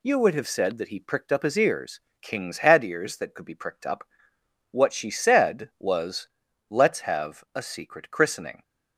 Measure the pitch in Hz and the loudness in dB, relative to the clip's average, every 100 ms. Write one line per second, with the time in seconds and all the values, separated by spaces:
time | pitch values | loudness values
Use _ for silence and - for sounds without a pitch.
0 | 254 277 220 151 113 - 95 117 98 101 | 0 4 4 2 -4 0 -2 -2 -8 -8
1 | - 139 - 139 151 151 214 78 64 - | -6 -6 0 0 0 2 2 0 -6 -18
2 | _ _ - 107 90 85 151 160 110 85 | _ _ -10 -8 -6 2 6 8 6 -8
3 | 98 - 98 - 90 82 85 _ - 82 | -8 -8 -10 -10 -16 -12 -12 _ -8 -8
4 | - _ _ _ _ _ _ 120 135 - | -10 _ _ _ _ _ _ 2 2 2
5 | 110 - - 240 87 - 87 _ 95 87 | -8 -2 4 4 4 -2 -16 _ -2 -2
6 | 87 95 - _ _ _ _ 110 156 - | -2 -8 -12 _ _ _ _ 4 4 2
7 | - 78 76 - _ 135 - - 78 - | -4 -4 -4 -12 _ -10 -10 -12 -14 -18
8 | - - 151 - 76 - _ _ _ | -12 0 0 0 -12 -14 _ _ _